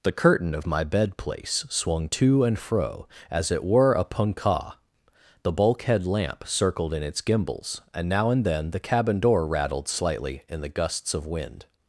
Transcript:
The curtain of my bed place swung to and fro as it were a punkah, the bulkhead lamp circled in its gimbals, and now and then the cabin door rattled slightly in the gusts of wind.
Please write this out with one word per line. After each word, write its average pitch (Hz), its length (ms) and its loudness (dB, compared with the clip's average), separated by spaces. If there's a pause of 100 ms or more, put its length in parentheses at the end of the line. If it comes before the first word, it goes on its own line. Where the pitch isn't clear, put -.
The 95 80 4
curtain 87 440 4
of 78 100 -6
my 78 180 0
bed 98 340 0
place - 520 -6
swung 82 400 -2
to 135 340 4
and 113 140 2
fro - 500 -4 (220)
as 82 220 -2
it 87 120 0
were 123 300 4
a 92 100 2
punkah, - 720 -2 (680)
the 90 100 0
bulkhead 104 540 2
lamp 92 400 -2
circled 85 480 0
in 76 80 -4
its 73 200 -6
gimbals, - 600 -2 (120)
and 87 140 -2
now 104 220 2
and 127 140 2
then 80 260 0
the 92 100 -4
cabin 113 400 0
door 101 260 4
rattled 73 420 -2
slightly 67 600 -4
in 80 120 -6
the 73 80 -6
gusts - 460 -4
of 78 120 -4
wind. 78 400 -8 (240)